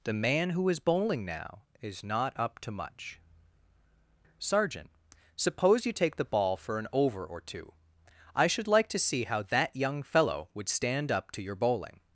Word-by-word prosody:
"The 110 Hz, -, -2 dB
man 135 Hz, +12 st, +2 dB
who 185 Hz, +2 st, 0 dB
is 175 Hz, -3 st, +1 dB
bowling 175 Hz, -, +1 dB
now 85 Hz, +4 st, -9 dB, 0.2 s
is 100 Hz, -4 st, -10 dB
not 110 Hz, +6 st, -1 dB
up 115 Hz, 0 st, -3 dB
to 115 Hz, -, -9 dB
much, 90 Hz, -4 st, -10 dB, 1.2 s
sergeant. 205 Hz, -, 0 dB, 0.5 s
Suppose 185 Hz, -, +4 dB
you 240 Hz, -, -1 dB
take 170 Hz, -6 st, 0 dB
the -, -, -1 dB
ball 95 Hz, -3 st, +1 dB
for 110 Hz, +4 st, -5 dB
an 110 Hz, 0 st, -5 dB
over 135 Hz, -7 st, +1 dB
or 85 Hz, -1 st, -12 dB
two; 85 Hz, -, -12 dB, 0.6 s
I -, -, +6 dB
should 220 Hz, +6 st, 0 dB
like 215 Hz, +1 st, +6 dB
to 200 Hz, -, -2 dB
see 135 Hz, -8 st, +2 dB
how 110 Hz, -1 st, -2 dB
that 95 Hz, -, +1 dB
young 135 Hz, +2 st, -2 dB
fellow 155 Hz, -, +2 dB
would 105 Hz, -2 st, -7 dB
stand 135 Hz, +4 st, 0 dB
up -, -, -1 dB
to -, -, -8 dB
your 100 Hz, +1 st, -7 dB
bowling." 105 Hz, -5 st, -1 dB
125 Hz, 185 wpm, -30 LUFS, 105-170 Hz, 1.2 s, I